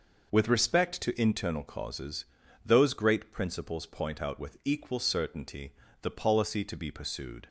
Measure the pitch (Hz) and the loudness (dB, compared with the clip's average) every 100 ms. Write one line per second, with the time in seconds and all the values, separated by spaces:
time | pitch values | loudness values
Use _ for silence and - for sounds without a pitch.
0 | _ _ _ 107 110 117 - 175 175 - | _ _ _ 4 6 2 4 2 2 -2
1 | - - 110 107 90 76 69 - 55 - | -4 2 2 2 -2 -4 -6 -8 -8 -8
2 | 69 76 - _ _ - 95 117 139 - | -8 -10 -14 _ _ -20 4 6 6 4
3 | 110 110 - - 92 85 78 82 - - | 2 2 -2 -6 -4 -4 -6 -8 -8 -6
4 | 78 76 73 69 71 - 139 147 - 123 | -6 -4 -6 -6 -10 -6 -4 -4 -4 -4
5 | - 90 78 76 69 71 67 _ - _ | -2 -2 -2 -6 -10 -12 -12 _ -20 _
6 | - - 117 110 104 104 98 78 78 - | -8 -2 2 2 2 -2 -4 -6 -8 -8
7 | 73 - 65 58 - | -10 -10 -10 -12 -16